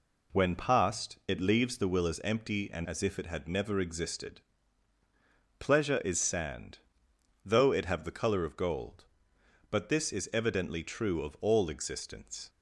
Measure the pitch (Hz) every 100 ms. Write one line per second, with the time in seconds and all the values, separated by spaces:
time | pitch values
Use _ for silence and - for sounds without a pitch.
0 | _ _ _ 98 92 85 - 123 98 107
1 | - - - 92 90 113 123 - 98 90
2 | 85 78 101 110 - 104 101 - 85 85
3 | 98 95 82 82 76 95 104 98 87 82
4 | 82 - - - _ _ _ _ _ _
5 | _ _ _ _ _ _ - 147 143 135
6 | 95 85 - 90 78 60 50 - _ _
7 | _ _ _ _ 98 113 139 92 87 85
8 | 80 - 117 98 80 - 87 71 57 -
9 | _ _ _ _ _ _ _ 107 101 156
10 | 156 98 - 113 113 95 87 85 80 -
11 | 110 82 76 - 101 113 87 71 - 67
12 | - - - - - _